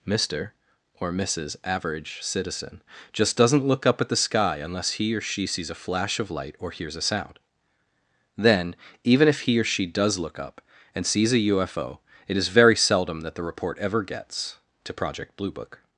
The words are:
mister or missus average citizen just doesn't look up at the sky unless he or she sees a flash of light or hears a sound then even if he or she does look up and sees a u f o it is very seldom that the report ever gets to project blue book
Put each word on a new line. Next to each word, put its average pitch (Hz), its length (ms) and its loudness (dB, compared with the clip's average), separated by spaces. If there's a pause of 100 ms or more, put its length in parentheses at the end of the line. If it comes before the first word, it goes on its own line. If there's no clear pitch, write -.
mister 95 480 -2 (460)
or 87 120 -2
missus 87 520 -4
average 85 580 -6
citizen - 640 -8 (300)
just - 240 0
doesn't 131 300 6
look 131 200 2
up 123 140 4
at 120 80 0
the 113 80 0
sky 92 460 0
unless 90 300 -6
he 110 220 -2
or 104 60 -2
she - 260 -4
sees 82 240 -6
a 82 40 -6
flash 90 440 -4
of 101 120 -4
light 71 280 -8
or 87 120 -8
hears 80 260 -10
a 80 60 -8
sound - 360 -4 (1000)
then 95 380 4 (300)
even 135 240 6
if 143 140 0
he 117 160 2
or 110 60 2
she - 220 -2
does 101 320 0
look 80 200 -6
up 69 220 -12 (340)
and 92 120 -4
sees 110 260 2
a 123 60 4
u 104 220 2
f 90 160 -4
o 64 220 -8 (280)
it 98 100 -2
is 92 120 0
very 113 280 8
seldom 87 440 0
that 80 140 -8
the 87 80 -6
report 85 360 -6
ever 104 240 -2
gets - 560 -10 (260)
to - 80 -10
project - 440 -8
blue 98 140 -4
book - 300 -14 (160)